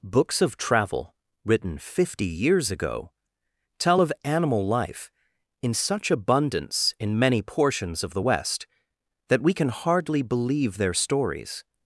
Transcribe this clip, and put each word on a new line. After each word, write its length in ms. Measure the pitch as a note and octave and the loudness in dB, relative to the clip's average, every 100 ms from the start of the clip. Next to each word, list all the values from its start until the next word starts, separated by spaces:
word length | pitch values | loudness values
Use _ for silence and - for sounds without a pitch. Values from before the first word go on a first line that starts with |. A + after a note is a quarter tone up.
Books 380 | G2 A2+ D#3+ - | 2 2 2 0
of 160 | E3 - | 0 0
travel 560 | - A#2 G2+ C2 - _ _ _ | 2 2 2 -4 -8 _ _ _
written 320 | - A2 F#2 D2 | 2 2 2 -8
fifty 480 | - - F3+ - | -6 -2 -2 0
years 460 | F#2+ E2 B2+ F#3 B2+ | -4 0 2 2 0
ago 400 | F2+ C#2+ A#1 - _ _ _ _ _ _ _ | -2 -4 -4 -8 _ _ _ _ _ _ _
tell 240 | F3 F3+ | 2 4
of 140 | E3 - | 4 0
animal 420 | C#3+ D#3+ D#3+ A2+ | -2 0 2 2
life 460 | G2 A#2+ F#2 - - _ _ _ _ _ | 2 0 -2 -8 -18 _ _ _ _ _
in 120 | B2 | -4
such 360 | A2+ - G#3 - | -2 -2 -4 0
abundance 840 | D3+ F#2+ C3 D3 E2+ C#2+ - - - | 0 2 2 2 -2 -4 -2 -2 -2
in 180 | G#2 G#2+ | -2 2
many 240 | B2+ A#2+ | 2 2
portions 600 | G2 - C#3+ - F2+ E2 | -2 0 0 0 -6 -6
of 80 | F2 | -4
the 80 | F#2+ | -2
West 480 | A2 F#2 - - - _ _ _ _ _ _ | 0 0 -2 -8 -10 _ _ _ _ _ _
that 120 | B2+ | 2
we 140 | D3+ | 2
can 140 | G3 C#3+ | 2 0
hardly 520 | - E3+ F3+ D#3 D3+ | 0 0 0 0 -2
believe 560 | A#2 B2 A#2+ D3 B2+ F#2 | 0 -2 0 0 -2 0
their 160 | F#2+ | 0
stories. 720 | E2+ - C#3 A2+ D2 - - - _ | 0 0 0 0 -4 -10 -14 -16 _